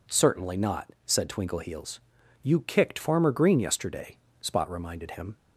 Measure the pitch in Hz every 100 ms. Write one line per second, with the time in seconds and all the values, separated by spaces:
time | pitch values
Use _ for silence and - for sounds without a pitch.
0 | _ - 147 - 92 92 104 87 - _
1 | - - 82 - 92 87 - 78 - -
2 | _ _ _ _ 131 160 - - - -
3 | - 165 160 120 170 160 87 - 95 78
4 | - - _ _ - 90 80 87 85 85
5 | 82 - 92 107 _